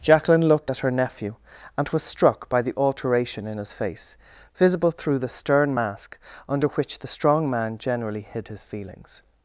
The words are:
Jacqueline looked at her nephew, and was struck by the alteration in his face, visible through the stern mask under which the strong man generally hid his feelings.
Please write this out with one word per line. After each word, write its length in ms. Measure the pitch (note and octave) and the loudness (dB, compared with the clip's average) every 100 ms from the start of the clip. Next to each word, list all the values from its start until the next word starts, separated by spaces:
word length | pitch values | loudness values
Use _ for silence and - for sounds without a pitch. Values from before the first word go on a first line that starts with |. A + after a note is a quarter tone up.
Jacqueline 460 | - D#3 - E3 E3 | 6 6 6 4 6
looked 240 | D3+ - | 4 2
at 100 | B2+ | -4
her 140 | C3 | -2
nephew, 420 | B2+ B2+ - G#2 A2+ - - - - | 0 -2 -4 -10 -10 -20 -20 -10 -6
and 120 | C#3+ | -2
was 160 | D#3+ | -2
struck 440 | - - D#3 A2 - | -2 4 4 4 -2
by 140 | B2 | 0
the 100 | A#2+ - | 0 0
alteration 720 | C#3 C3+ C3 B2 A#2+ - G#2 | 0 0 0 0 0 -6 -8
in 100 | G#2+ | -8
his 140 | G#2 | -8
face, 440 | - G#2+ D#2+ - - - - - | -6 -6 -6 -14 -16 -20 -20 -20
visible 380 | - F#3 F3+ E3+ | 2 2 4 0
through 260 | - - C#3 | 0 -2 -2
the 100 | B2 | -2
stern 460 | - - C#3+ D3 | -4 2 2 2
mask 460 | C3 A2 G2+ - - - - - | 0 -2 -6 -14 -16 -20 -20 -6
under 180 | C#3+ C#3+ | -2 0
which 300 | - C#3 - | 0 -4 -6
the 100 | C3+ | -8
strong 420 | - D3+ D3+ D3+ | 0 2 2 0
man 280 | A#2+ A2 A2 | -2 -4 -4
generally 440 | C3+ A#2+ A2+ G#2+ | -4 -2 -4 -6
hid 260 | G2+ A#2 - | -8 -10 -10
his 140 | G#2 | -16
feelings. 600 | - G#2+ F#2+ - - - _ _ | -12 -12 -12 -16 -20 -20 _ _